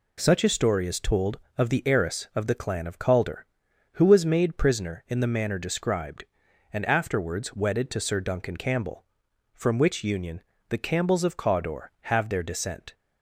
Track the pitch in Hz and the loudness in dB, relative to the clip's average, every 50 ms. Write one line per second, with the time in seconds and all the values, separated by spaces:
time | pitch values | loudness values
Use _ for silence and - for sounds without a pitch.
0 | _ _ _ - - - 175 - - 208 - - - 113 104 95 90 90 85 - | _ _ _ -2 2 2 4 4 4 0 2 2 2 2 2 2 -2 -2 -6 -4
1 | - - 113 95 95 101 113 - - _ _ - 127 117 127 123 - 135 135 123 | 0 0 2 2 0 -2 -4 -6 -14 _ _ -2 0 0 0 -2 0 2 2 2
2 | 87 80 - - - - _ 110 107 117 120 - - 110 95 85 82 85 87 _ | 2 0 -4 -8 -10 -6 _ -4 -2 -2 -4 -2 -2 -4 -4 -4 -6 -8 -10 _
3 | - - 127 123 110 78 - - - _ _ _ _ _ _ _ _ _ _ - | 2 4 4 4 4 0 -6 -10 -16 _ _ _ _ _ _ _ _ _ _ 4
4 | 165 190 202 196 165 160 160 170 180 170 - - - 139 123 110 92 85 85 - | 8 8 8 8 8 2 2 2 2 0 0 2 2 2 2 2 -4 -8 -10 -12
5 | _ _ 120 123 123 120 117 113 107 104 101 92 90 90 - - - 117 104 87 | _ _ -2 0 0 0 0 -2 -2 -2 -4 -4 -6 -6 -8 -4 -2 -2 -2 -2
6 | 80 73 71 - - _ _ _ _ _ _ _ _ _ - 107 104 - 135 165 | -4 -8 -12 -16 -20 _ _ _ _ _ _ _ _ _ -8 -4 0 0 0 0
7 | 165 - - 110 85 82 85 98 127 - - 98 101 104 98 117 127 - - 110 | 0 -2 -4 -2 -2 -2 -4 -6 -6 -8 -4 -2 0 0 0 0 -4 -4 -4 -6
8 | - - 107 98 95 - 92 90 - - 87 - - 131 131 127 104 80 - - | -4 -2 -2 -2 -2 -4 -6 -6 -6 -8 -10 -6 -4 -2 -2 -2 -4 -4 -8 -12
9 | _ _ _ _ _ _ _ _ _ _ _ _ - 123 117 117 147 175 - - | _ _ _ _ _ _ _ _ _ _ _ _ 0 0 2 4 2 2 2 -2
10 | - 104 101 95 90 85 80 87 _ _ _ _ _ _ 120 110 - - 160 165 | -2 -2 -2 -2 -4 -8 -10 -12 _ _ _ _ _ _ -6 -6 -2 -2 0 0
11 | 180 185 185 175 170 175 - - - 113 95 87 82 85 76 64 - - _ _ | 2 2 2 2 2 -2 -2 0 0 2 2 2 0 -4 -8 -8 -12 -18 _ _
12 | _ - 117 113 107 110 104 90 85 87 90 - - 95 82 - _ - _ _ | _ 0 0 0 0 0 -4 -4 -2 -4 -6 -6 -6 -6 -8 -10 _ -20 _ _
13 | _ _ _ _ | _ _ _ _